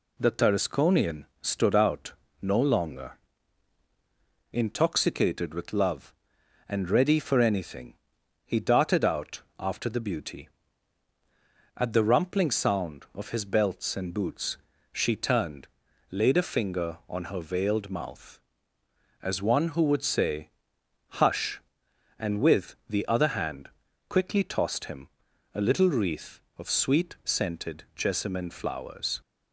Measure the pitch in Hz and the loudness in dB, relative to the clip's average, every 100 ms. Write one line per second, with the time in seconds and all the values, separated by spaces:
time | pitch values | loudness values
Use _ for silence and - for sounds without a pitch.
0 | _ _ 120 - 113 101 - - 160 185 | _ _ 0 4 4 4 0 2 4 4
1 | 90 78 - _ - - 110 104 107 73 | 2 -4 -12 _ -8 2 4 6 4 0
2 | - - _ _ 95 104 143 107 82 65 | -10 -20 _ _ 0 2 4 2 0 -8
3 | 65 - _ _ _ _ _ _ _ _ | -12 -14 _ _ _ _ _ _ _ _
4 | _ _ _ _ _ 120 107 - 165 - | _ _ _ _ _ -2 -2 0 0 2
5 | 175 - 101 - 85 82 - 104 95 73 | -2 2 0 0 -4 -6 -4 0 0 0
6 | - _ _ _ _ _ - 101 87 107 | -12 _ _ _ _ _ -6 -4 2 4
7 | 135 156 - 131 117 101 87 71 62 - | 4 2 2 4 4 2 -4 -12 -14 -20
8 | _ _ _ _ _ 113 98 123 156 170 | _ _ _ _ _ -2 4 4 4 2
9 | 110 78 76 - _ - 92 92 120 117 | 2 0 -6 -14 _ -6 -6 -4 -4 -4
10 | 107 80 - 73 71 _ _ _ _ _ | -4 -6 -8 -14 -16 _ _ _ _ _
11 | _ _ _ _ _ _ _ - 120 113 | _ _ _ _ _ _ _ -4 2 4
12 | 107 127 175 202 165 - 120 98 87 71 | 6 4 4 0 0 2 0 0 -2 -8
13 | - - - 117 101 107 104 - - 101 | -14 -12 -6 -6 0 2 2 -2 -8 -6
14 | 90 90 90 - - - _ _ _ - | -4 -4 -4 -4 -8 -8 _ _ _ -4
15 | - 110 - 120 87 71 - _ _ _ | -2 -2 0 0 0 -8 -18 _ _ _
16 | _ 98 113 151 175 127 101 90 85 82 | _ 0 2 2 0 -2 0 -2 -4 -6
17 | - 92 87 95 80 92 98 107 95 90 | -8 -6 -4 -8 -4 0 0 0 -2 -6
18 | 65 65 - - _ _ _ _ _ _ | -8 -12 -20 -20 _ _ _ _ _ _
19 | _ _ 95 95 101 131 165 151 151 143 | _ _ -6 -2 0 2 0 0 0 0
20 | - - 85 76 80 _ _ _ _ _ | 0 0 0 -2 -10 _ _ _ _ _
21 | _ - 143 - - - _ _ _ _ | _ 2 2 2 -6 -10 _ _ _ _
22 | _ _ 107 104 147 117 - - - 104 | _ _ -2 2 4 4 0 -20 -4 -4
23 | - 120 147 113 80 69 69 _ _ _ | 0 2 2 0 -4 -6 -16 _ _ _
24 | _ 185 185 202 - - 82 - - 69 | _ -2 0 -2 -2 0 -2 -2 -10 -12
25 | 67 _ _ _ _ 101 104 127 185 135 | -14 _ _ _ _ -2 0 2 2 2
26 | 95 76 - - _ - - - - 143 | -2 -4 -10 -20 _ -14 -4 -2 2 0
27 | 180 - - - 95 85 - 76 - - | 0 -10 -6 -4 -4 -4 -8 -10 -16 -4
28 | 101 92 104 92 87 - 80 67 65 - | -2 -2 -4 -4 -6 -6 -6 -6 -10 -8
29 | - - _ _ _ | -8 -8 _ _ _